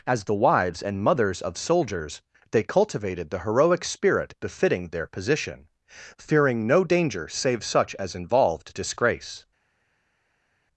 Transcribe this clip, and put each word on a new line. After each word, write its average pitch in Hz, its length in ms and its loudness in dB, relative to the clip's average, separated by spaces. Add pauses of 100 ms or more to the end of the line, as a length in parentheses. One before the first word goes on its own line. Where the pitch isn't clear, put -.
As 123 160 0
the 110 100 -2
wives 101 480 2
and 98 220 -4
mothers 113 400 2
of 90 160 -6
soldiers, 101 640 -2 (260)
they 110 140 2
cultivated 101 680 -2
the 92 120 -6
heroic 147 420 2
spirit 113 560 0
befitting 104 480 -2
their 82 180 -6
position, 92 640 -4 (500)
fearing 135 480 2
no 156 180 4
danger 165 460 0
save 123 380 -2
such - 300 0
as 95 200 -8
involved 90 600 0
disgrace. - 720 -4 (1300)